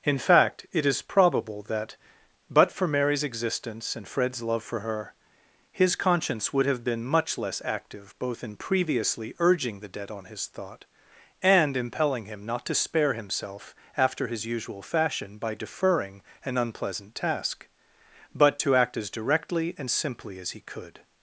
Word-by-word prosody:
In 145 -2 +2
fact, 175 +5 +5
it 160 -5 0
is 140 - +2
probable 115 - +3
that 110 +1 -5 0.5
but - - +7
for 185 - -1
Mary's 145 -1 +2
existence 115 -3 -3
and 110 -5 -10
Fred's 125 -2 -1
love 115 -1 -2
for 115 -1 -5
her, 110 -1 -5 0.6
his 185 -1 +3
conscience 175 - +1
would 135 -1 +2
have 135 -3 0
been 115 -1 -2
much 160 +5 +1
less - - -3
active 100 -2 -6
both 125 -1 -5
in 105 -3 -8
previously 125 - 0
urging 170 - +2
the 105 - -11
debt 100 +2 -9
on 100 -3 -10
his - - -5
thought - - -13 0.6
and 180 -8 +6
impelling 125 -1 -1
him 105 -1 -11
not 120 +2 -4
to - - -1
spare 150 -5 +3
himself 100 -2 -6 0.2
after 130 -2 +2
his 115 -2 -4
usual 115 -3 -6
fashion 105 - -1
by 110 0 -3
deferring 105 - -1 0.2
an 130 -2 -2
unpleasant 105 -3 -4
task, - - -3 0.7
but 145 -1 +5
to 140 -2 +2
act 125 -1 +4
as 105 -2 -4
directly 165 +8 -1
and 135 -6 -5
simply 115 -8 -2
as 90 - -5
he - - -14
could. - - -13
120 Hz, 165 wpm, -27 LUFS, 110-145 Hz, 0.7 s, but